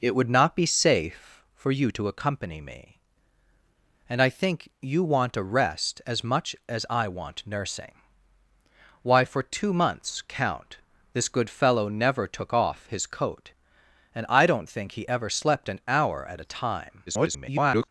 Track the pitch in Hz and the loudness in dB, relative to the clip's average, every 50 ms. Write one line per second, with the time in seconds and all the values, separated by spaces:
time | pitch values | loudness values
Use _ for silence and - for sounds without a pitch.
0 | - 123 104 127 127 117 123 127 143 175 - - 165 - - - - 175 131 92 | 0 2 2 2 2 4 6 4 4 4 4 0 0 2 2 4 6 4 4 4
1 | 78 82 - - - - - - _ _ _ _ - 135 135 135 143 113 - - | 2 -4 -10 -12 -20 -20 -20 -20 _ _ _ _ -2 -2 0 2 0 0 0 -2
2 | 104 101 - - - 147 143 - 117 90 78 78 73 69 - - - _ _ _ | -4 -4 -4 -2 -4 -4 -4 -4 -8 -10 -10 -12 -12 -14 -16 -18 -20 _ _ _
3 | _ _ _ _ _ _ _ _ _ _ _ _ _ _ _ _ _ _ _ _ | _ _ _ _ _ _ _ _ _ _ _ _ _ _ _ _ _ _ _ _
4 | _ - 120 123 131 131 - - 190 190 170 - - - _ _ - 135 139 170 | _ -6 2 4 4 4 4 0 0 0 0 -2 -8 -20 _ _ -6 -2 0 0
5 | 185 156 147 131 123 120 - 110 95 95 107 131 131 87 80 - - - - - | 2 4 2 2 2 0 -2 -4 -4 0 2 2 2 2 0 -4 -6 -6 -6 -8
6 | - - 120 117 - 117 127 160 - - - _ _ - 120 113 - - 117 120 | -8 -4 -4 -4 0 0 -2 0 -2 -6 -12 _ _ -6 -6 -6 -4 -2 -2 -2
7 | 113 101 90 90 82 73 - - - 104 104 101 98 - - - - - _ _ | -2 -2 -4 -8 -10 -10 -12 -14 -10 -8 -6 -6 -6 -6 -8 -10 -14 -16 _ _
8 | _ _ _ _ _ _ _ _ _ _ _ _ _ _ _ _ - - - _ | _ _ _ _ _ _ _ _ _ _ _ _ _ _ _ _ -20 -20 -20 _
9 | _ 120 123 127 127 - - 139 127 _ - - - 208 185 175 175 131 85 - | _ 6 6 6 6 4 -2 -6 -4 _ -6 -4 -2 0 2 2 2 2 0 -4
10 | - - - - - - - - 127 107 78 - - _ - - _ _ _ _ | -10 -10 -10 -10 -12 -10 -4 -2 -2 -2 -2 -4 -10 _ -20 -20 _ _ _ _
11 | _ _ _ 120 117 - - 127 117 - - - 143 127 123 113 104 104 104 107 | _ _ _ -4 -4 0 0 0 -2 -2 0 2 4 4 4 4 0 -2 -2 2
12 | 120 131 139 - 101 - - - 101 - - 120 107 85 71 - - - 113 92 | 2 2 2 0 -4 -6 -6 -10 -6 0 2 2 2 0 -2 -8 -12 -8 -6 -6
13 | - - - - 147 110 78 - _ - _ _ _ _ _ _ _ _ _ _ | -6 -6 -4 -4 -4 -4 -4 -10 _ -20 _ _ _ _ _ _ _ _ _ _
14 | _ _ _ 117 113 - 120 135 156 170 156 110 - - - 117 101 95 - 117 | _ _ _ -10 -4 4 6 6 6 6 4 0 -2 -8 -10 -10 -10 -8 -10 -10
15 | 113 - 123 123 117 98 - - - 151 147 - _ - 98 95 _ 120 127 147 | -4 -2 -2 -2 -2 -4 -4 0 2 0 0 0 _ -8 -8 -8 _ 0 0 2
16 | 151 107 80 69 67 - 90 - 82 _ - - 131 117 101 82 - - - - | 2 0 -2 -6 -8 -12 -12 -14 -14 _ -8 -4 -4 -2 -2 -4 -8 -12 -20 -16
17 | - 90 - 113 147 165 - - 64 - 135 139 143 147 113 110 - _ | -10 -6 -2 0 0 -2 -2 -8 -8 -6 -2 0 2 2 2 0 0 _